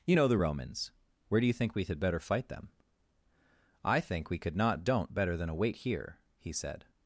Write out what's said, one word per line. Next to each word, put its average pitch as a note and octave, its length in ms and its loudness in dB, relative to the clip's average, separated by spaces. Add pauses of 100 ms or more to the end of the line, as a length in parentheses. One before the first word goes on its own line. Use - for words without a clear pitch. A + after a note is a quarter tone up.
You F3+ 100 4
know D3 120 6
the A#2+ 120 6
Romans; D2 540 -2 (380)
where A2 120 4
do B2 60 4
you A#2+ 60 4
think A2+ 220 -2
we F#2+ 100 0
had E2 140 -4
better E2+ 200 2
fight G#2+ 300 -2
them?" - 220 -12 (1120)
"I C3+ 160 2
think E2 300 -4
we E2+ 80 -2
could D#2+ 180 -4
not G2+ 260 0
don't A#2 300 0
better F#2 240 0
than E2 120 -2
await F2 280 0
here," F#2+ 420 -6 (200)
he E2+ 120 -10
said. - 360 -10 (200)